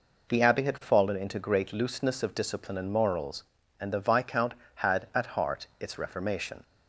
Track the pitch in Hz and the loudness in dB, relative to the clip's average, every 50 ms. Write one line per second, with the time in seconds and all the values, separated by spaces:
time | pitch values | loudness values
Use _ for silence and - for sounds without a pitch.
0 | _ _ _ _ _ _ 120 117 117 120 117 127 135 143 131 - - - 123 104 | _ _ _ _ _ _ 2 6 6 6 6 4 0 -2 -4 -4 0 4 6 6
1 | 98 98 101 95 98 98 - 104 92 104 104 95 98 - - 104 120 123 - - | 6 4 0 -2 -4 -4 -6 -6 0 2 2 2 2 0 -2 -2 -2 -2 -2 -2
2 | - 131 123 - - 101 - - 107 - - 98 - - 101 92 95 95 101 110 | -2 -2 0 0 -4 -4 -2 -4 -4 -4 -4 -8 -8 -6 -6 -6 -4 -2 2 2
3 | 113 101 90 85 73 69 - - - _ _ _ _ _ _ _ 98 101 101 101 | 2 2 2 0 -4 -6 -8 -12 -14 _ _ _ _ _ _ _ -4 -4 -4 0
4 | 98 - 113 123 123 - - 123 117 120 - - - - _ - - 101 95 95 | 2 4 4 4 2 0 -2 0 0 -2 -4 -12 -20 -20 _ -2 0 2 2 0
5 | - - - 127 117 - - 104 82 69 69 - - _ _ _ 107 - - - | -2 -2 -2 -2 -2 0 -2 -2 0 0 -2 -6 -8 _ _ _ -12 -12 -8 -8
6 | 78 - - 92 92 104 101 87 - - - - - _ _ _ _ | -8 -8 -6 -6 -4 -4 -4 -4 -6 -10 -10 -16 -18 _ _ _ _